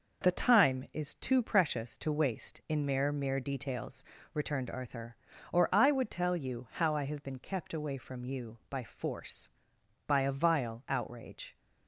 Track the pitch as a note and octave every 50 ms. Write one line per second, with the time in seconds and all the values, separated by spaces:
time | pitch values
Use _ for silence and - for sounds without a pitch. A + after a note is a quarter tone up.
0 | _ _ _ _ - F#3 - - - - B3 G#3+ E3 C3+ C3 C3 B2+ - - D3
1 | D3 - - _ - - C4 C4 A3+ - - G3+ E3+ - - A#2+ A2+ - - -
2 | - D#3 D3+ D3 D#3 B2+ A2+ A#2 - - - - _ - D#3 D3+ C#3+ C#3+ C3+ C3+
3 | C#3 C#3+ D3 C#3+ C#3 C3+ C3+ C3+ B2 C#3 C#3 B2+ - C#3 B2+ A#2 A#2 C3+ - -
4 | - - - - - _ _ D3+ D3 - D3+ C3+ B2+ - - B2+ B2+ - - A#2
5 | A2+ A#2 A#2 _ _ _ - - - - - F3 F3+ - - G3+ A#3 C#4+ C#4+ C4+
6 | B3+ - - - F3 F3+ F3+ E3+ C#3 B2+ B2 A#2+ B2 - - - F3 D#3 D3+ D3+
7 | C#3+ C3+ D3+ D3 _ C#3 C3+ B2+ - - G3 F3+ - - - D#3 D3+ D3 C3+ C3
8 | - - B2+ B2 B2 B2+ C3+ C3 A#2+ A2+ A#2 - _ _ - C3 A#2+ - - -
9 | - D3+ A#2+ F2+ - - - - - - _ _ _ _ _ _ _ _ _ _
10 | _ - C#3+ C#3 C3+ C#3 C3+ C#3 D#3+ E3 E3 D3 B2 A#2 A2+ A#2 - - C#3 B2+
11 | A#2 - A#2+ A#2 G#2+ F2+ - - - - _ _ _ _ _ _ _